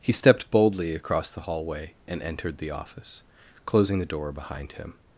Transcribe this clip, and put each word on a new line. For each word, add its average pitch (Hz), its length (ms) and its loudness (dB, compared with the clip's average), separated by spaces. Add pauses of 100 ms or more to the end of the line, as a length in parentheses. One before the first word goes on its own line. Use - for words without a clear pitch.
He - 100 2
stepped - 380 6
boldly 95 460 4
across 80 340 -2
the - 120 -12
hallway 80 560 -8 (120)
and 87 160 -6
entered 78 360 -6
the 76 120 -6
office, - 520 -12 (420)
closing 101 340 2
the 87 60 -2
door 76 260 -6
behind 71 420 -12
him. - 220 -14 (220)